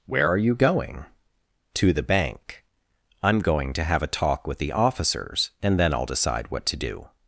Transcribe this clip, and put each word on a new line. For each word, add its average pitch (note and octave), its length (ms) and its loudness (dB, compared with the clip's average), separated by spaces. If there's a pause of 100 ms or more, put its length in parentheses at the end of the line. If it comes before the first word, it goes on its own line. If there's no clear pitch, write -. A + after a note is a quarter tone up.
"Where C3+ 240 2
are F2 100 2
you A#2 180 2
going?" C3 500 0 (680)
"To F#2 180 4
the D2 100 0
bank. D#2+ 640 -2 (580)
I'm G#2 180 4
going D2 340 0
to E2 80 -4
have D#2+ 200 0
a D2+ 40 -2
talk - 400 -2
with C#2 120 -6
the C#2+ 140 -4
officers - 880 -2
and G2 180 2
then E2+ 140 4
I'll B1+ 120 -2
decide A#1 460 -4
what B1+ 160 -6
to C#2+ 100 -4
do." G1+ 320 -8 (180)